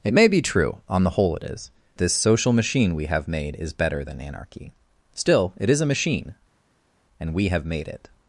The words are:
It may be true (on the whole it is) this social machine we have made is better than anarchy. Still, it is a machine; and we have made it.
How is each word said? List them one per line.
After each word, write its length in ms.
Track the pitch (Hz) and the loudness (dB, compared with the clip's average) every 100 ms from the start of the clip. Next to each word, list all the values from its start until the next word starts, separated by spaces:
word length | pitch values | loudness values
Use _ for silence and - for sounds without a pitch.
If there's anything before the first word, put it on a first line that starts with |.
It 100 | 104 | 2
may 140 | 139 226 | 4 6
be 140 | 185 | 4
true 400 | - 101 67 - - | 2 0 0 -2 -2
(on 140 | 92 | 2
the 80 | 92 | 2
whole 240 | - 95 | 2 0
it 80 | 78 | 0
is) 260 | - - - _ _ - | -8 -12 -14 _ _ -2
this 160 | 90 | -2
social 400 | - 110 113 127 | 2 2 4 4
machine 420 | 117 110 139 101 | 2 0 0 0
we 120 | 78 76 | 0 -2
have 200 | 78 76 | -2 -2
made 300 | 80 73 - | -4 -4 -6
is 160 | 82 | -10
better 320 | - 82 76 | -2 -2 -2
than 160 | 67 67 | -8 -10
anarchy. 540 | 69 69 - - - _ _ _ _ | -12 -12 -14 -16 -18 _ _ _ _
Still, 400 | - - 143 92 - | -4 2 4 2 0
it 120 | 101 | 0
is 100 | 143 | 2
a 120 | 151 | 2
machine; 440 | 135 - - - - _ _ _ _ _ _ _ _ | 0 0 -2 -6 -18 _ _ _ _ _ _ _ _
and 140 | 82 | -4
we 160 | 82 98 | 0 0
have 160 | 90 76 | 0 -2
made 240 | 80 - | -6 -6
it. 200 | - - _ | -14 -18 _